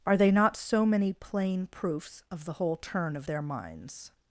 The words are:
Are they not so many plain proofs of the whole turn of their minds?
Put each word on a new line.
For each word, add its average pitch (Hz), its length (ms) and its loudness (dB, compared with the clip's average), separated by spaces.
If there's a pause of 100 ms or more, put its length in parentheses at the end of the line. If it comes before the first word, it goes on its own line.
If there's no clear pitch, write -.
Are 196 120 4
they 196 140 8
not 208 260 4
so - 260 0
many 202 300 2
plain 190 540 -4
proofs - 640 -6
of 151 140 -10
the 160 80 -8
whole 160 260 -2
turn 165 400 -4
of 143 100 -8
their 151 180 -4
minds? 87 680 -10 (200)